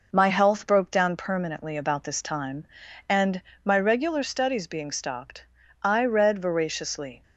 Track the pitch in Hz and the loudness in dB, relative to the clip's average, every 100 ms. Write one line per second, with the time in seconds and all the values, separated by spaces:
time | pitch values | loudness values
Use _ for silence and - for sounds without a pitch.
0 | _ 190 190 180 202 208 - 202 185 190 | _ 2 4 6 4 4 2 2 4 0
1 | 180 175 - 190 170 151 156 151 147 147 | 0 -2 -4 -4 -4 -8 -8 -4 -2 -2
2 | 151 - - 151 135 139 - - - - | -4 -8 -6 -6 -6 -8 -12 -20 -20 -18
3 | - 196 196 185 - - 208 196 202 240 | -2 2 2 -2 -10 -8 0 2 4 2
4 | 320 311 254 - 262 254 165 160 196 - | 0 -2 -4 -2 0 -2 -6 -8 -8 -6
5 | 143 123 135 - _ _ _ _ 196 214 | -6 -8 -12 -20 _ _ _ _ 0 2
6 | 254 214 208 202 180 165 156 - 151 - | 2 4 4 2 0 0 -2 -4 -8 -8
7 | 139 120 _ | -10 -14 _